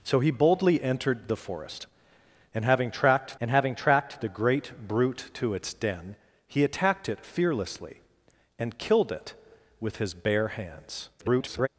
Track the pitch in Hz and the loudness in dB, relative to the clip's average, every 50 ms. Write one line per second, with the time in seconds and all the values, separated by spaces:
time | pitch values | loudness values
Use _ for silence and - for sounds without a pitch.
0 | _ - - 131 123 156 139 113 143 160 185 180 190 180 170 139 135 131 131 120 | _ 2 2 4 4 2 2 4 4 4 6 6 4 2 4 4 2 -2 -2 0
1 | - 139 123 113 101 - 113 - - - 92 78 78 - - - - _ _ _ | 0 -2 -2 -2 -2 -4 -4 -4 -4 -10 -8 -8 -8 -12 -12 -14 -16 _ _ _
2 | _ _ _ _ _ _ _ _ _ _ - 113 107 127 131 127 127 117 - - | _ _ _ _ _ _ _ _ _ _ -6 -2 4 4 4 4 2 -4 -2 2
3 | - 139 131 135 - - - - 123 113 131 139 135 135 127 - - 151 139 143 | 4 4 4 4 0 -8 -8 -6 -4 2 2 2 2 2 -4 0 2 4 4 4
4 | 143 - - - - 107 90 101 107 123 131 143 - - - - 110 98 107 113 | 2 -2 -10 -8 -8 -8 -4 0 2 2 2 2 -2 -8 -16 -16 -8 -2 0 2
5 | 123 135 127 - - - - - 127 113 101 92 - - - _ - 107 95 87 | 2 2 0 -6 -14 -16 -8 -4 -2 -2 -2 -2 -6 -8 -6 _ -2 -2 -2 -4
6 | 82 92 104 _ _ _ _ _ _ _ - 139 143 139 - - 190 190 185 - | -10 -14 -16 _ _ _ _ _ _ _ 0 2 2 2 2 0 0 0 0 0
7 | - - 107 - - - - 180 175 175 151 110 92 - - - 90 76 - - | -4 -6 -6 -6 -10 -8 -2 0 0 0 0 -2 -4 -6 -8 -12 -14 -14 -14 -18
8 | _ _ _ _ _ _ _ _ _ _ _ - 117 120 110 - - - 214 226 | _ _ _ _ _ _ _ _ _ _ _ -6 -6 -6 -6 -10 0 2 2 2
9 | 190 - 90 - - - - - - - - _ _ _ _ _ 113 107 - - | 2 0 -4 -10 -10 -16 -18 -18 -20 -20 -20 _ _ _ _ _ -8 -6 -4 -4
10 | 110 95 85 87 - 107 104 107 110 107 - - 98 87 87 - - - - - | -6 -6 -6 -2 0 0 2 2 0 -2 -4 -8 -10 -10 -12 -18 -16 -14 -14 -14
11 | - - _ _ - 117 123 127 131 - - - 123 135 _ | -14 -16 _ _ 0 2 2 2 0 -4 -2 -2 -2 -2 _